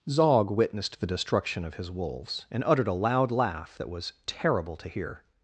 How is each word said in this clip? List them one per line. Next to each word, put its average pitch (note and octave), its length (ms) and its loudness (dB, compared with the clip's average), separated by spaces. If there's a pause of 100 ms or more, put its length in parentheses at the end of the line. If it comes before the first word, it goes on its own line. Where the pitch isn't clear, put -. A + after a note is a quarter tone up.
Zog C#3 400 6
witnessed G#2 500 0
the F#2+ 80 -2
destruction F#2 560 -2
of E2 120 -8
his F2+ 160 -8
wolves D#2 580 -8
and A#2+ 140 -4
uttered C3+ 240 4
a G2 60 0
loud A#2+ 380 2
laugh G2 460 -2
that - 120 -8
was F2 240 -8 (120)
terrible F2 520 -2
to - 100 -14
hear. D#2 360 -8 (200)